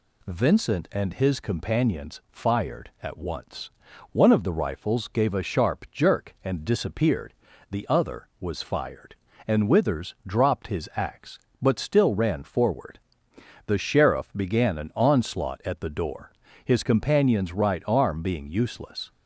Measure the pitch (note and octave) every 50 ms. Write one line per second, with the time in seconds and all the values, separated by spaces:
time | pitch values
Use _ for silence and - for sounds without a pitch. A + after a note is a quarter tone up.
0 | _ _ _ _ _ - F2 E2+ A2+ C#3+ G3 A3 - - G#2 F2 D#2+ - - G2+
1 | G2+ F#2 E2 - C3 C#3 C#3 - - - F#2+ E2 - - A2 A#2 B2+ A#2+ F2+ D2
2 | C#2+ D2+ - - _ _ _ - - A#2 A#2+ A#3 F#3 - A#1 A#1 A1+ - _ _
3 | - - - - - - E2 B1+ - _ - - - - _ _ _ - - -
4 | - _ _ A#2 D#3+ A#3 B3 C3+ F2 F#2+ E2 D#2+ D2+ C#2+ C#2 - - G#2 A2+ B2
5 | - - _ A2+ A2 G#2+ F#2 F#2+ F#2 - - C3+ A#2+ F#2+ D#2 - - - _ -
6 | C#3+ F#3+ F3+ - _ - _ _ - F#2+ F#2 D#2+ D#2 F#2+ A#2 - - F2+ - -
7 | D3+ D#3+ A2+ B1 G#1+ - _ _ _ _ - - - _ G2 G2+ - - C3 C3+
8 | A#2 E2+ B1 A#1 - _ _ _ F#2 F2 D#2 - - - G2+ D#2+ C2 C2 C2+ -
9 | - - - _ _ _ _ - - - A2 G#2+ G#2+ G2+ C#3+ G#3+ F3+ A2 F2 D#2
10 | F2 - - _ _ F#2+ F#2 A2+ C3 C#3+ C3+ - - - G#2+ E2+ D#2 - - -
11 | G2 - - _ - - - - _ _ _ _ A#2+ C3+ B2+ - - - - G3+
12 | G#3 D3 G#2 F2+ A2+ A2 E2+ D2 - - _ B2 B2 G#2+ D#2+ B1 - - - -
13 | _ _ _ _ _ _ _ - - - - - - - G#2 G2 - - - C#3+
14 | D3+ B2+ D#2 C2+ - _ - G#2 G2 F2+ G#2 A2+ B2 G#2+ E2+ D2+ D#2 - - G#2+
15 | A2+ C#3 D3+ B2+ A2+ - - F#2+ D2+ C2 C2+ - - G2 E2 _ - D#2+ D2 F2+
16 | E2+ D2+ C2 - - - _ _ _ - - - _ - B2+ A#2 - - A#2+ G#2+
17 | - C#3 D3+ D3 C#3 C3 A2+ G2+ F#2 E2+ E2 G2 G#2 G2+ F#2 E2 - - A2 C3
18 | C3+ G2 D#2+ D#2+ E2 F#2+ F2+ D2+ C#2 C#2+ D#2+ G#2 B2 A#2 - - - - - -
19 | - - _ _ _